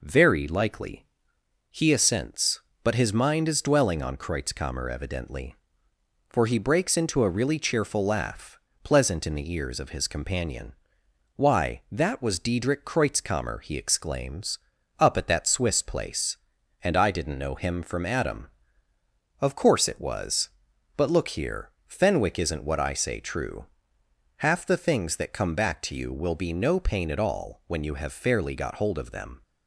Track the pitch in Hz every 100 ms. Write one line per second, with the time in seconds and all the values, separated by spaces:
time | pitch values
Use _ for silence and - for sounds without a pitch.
0 | - 123 170 82 73 85 110 - - -
1 | _ _ _ _ _ _ _ - 160 139
2 | - 110 60 - - - _ _ 117 113
3 | 117 110 135 160 160 151 139 147 117 80
4 | 65 67 - 76 - - 69 64 62 62
5 | 65 64 58 67 65 - _ _ _ _
6 | _ _ _ - 113 117 113 170 185 -
7 | 160 139 104 92 131 156 - 117 101 107
8 | 98 107 55 - - - _ _ - 147
9 | 120 82 - 73 73 85 65 62 69 71
10 | - 76 71 90 85 62 - - _ _
11 | _ _ _ - 143 110 65 60 _ 104
12 | 175 269 120 87 117 120 120 143 - 165
13 | 147 - - 82 60 55 - 71 - -
14 | 80 65 64 78 - - _ _ _ -
15 | 151 - - 82 - - 120 - - 64
16 | 52 - - - _ _ _ _ 87 87
17 | 104 87 76 69 69 67 90 85 85 87
18 | 87 127 80 53 - _ _ _ _ _
19 | _ _ _ _ 139 - 240 120 - -
20 | 67 53 50 - - _ _ _ _ -
21 | 139 170 - - 65 52 - _ _ -
22 | 190 180 92 - 80 78 67 76 69 71
23 | - 55 - 85 57 50 53 _ _ _
24 | _ _ _ _ 151 175 - 175 - 135
25 | 82 - - - 92 80 107 - - 67
26 | 64 65 87 80 87 82 123 185 - 101
27 | 82 73 107 50 50 - _ 85 76 71
28 | 73 - 123 117 71 69 69 - 107 92
29 | 62 - 55 62 _ _